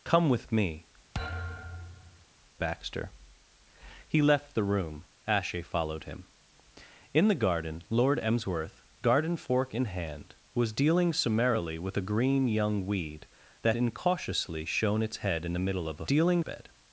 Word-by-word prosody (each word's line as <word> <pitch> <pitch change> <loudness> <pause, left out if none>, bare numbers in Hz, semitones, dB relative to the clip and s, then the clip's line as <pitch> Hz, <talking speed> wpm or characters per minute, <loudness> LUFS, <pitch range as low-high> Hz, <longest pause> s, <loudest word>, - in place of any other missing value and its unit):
"Come 170 -2 +5
with 125 -1 0
me," 85 -8 0 1.7
Baxter. - - -4 0.9
He 155 - +3
left 145 -1 +4
the 110 - +1
room. 85 -6 -2 0.2
Ashe 95 -5 0
followed 80 -1 -3
him. - - -12 0.9
In 165 +9 +6
the 205 - +2
garden 80 -2 0
Lord 125 +5 +3
Emsworth, 95 - -2 0.2
garden 160 +4 +3
fork 130 -2 0
in 125 +3 0
hand, 85 -7 -7 0.2
was 120 -2 +1
dealing 165 +7 +3
summarily 110 - +1
with 95 +3 -6
a 100 -1 -2
green 130 +4 +3
young 105 -3 +1
weed 85 -7 -4 0.3
that 115 0 +3
incautiously 120 - -1
shown 105 +5 +1
its 110 0 -3
head 85 -4 -1
in 85 - -2
the 90 +2 -1
middle 95 -4 -2
of 80 -1 -7
a - - -7
dealing 170 +4 +3
bed. 165 - -6
110 Hz, 140 wpm, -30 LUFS, 85-130 Hz, 1.7 s, In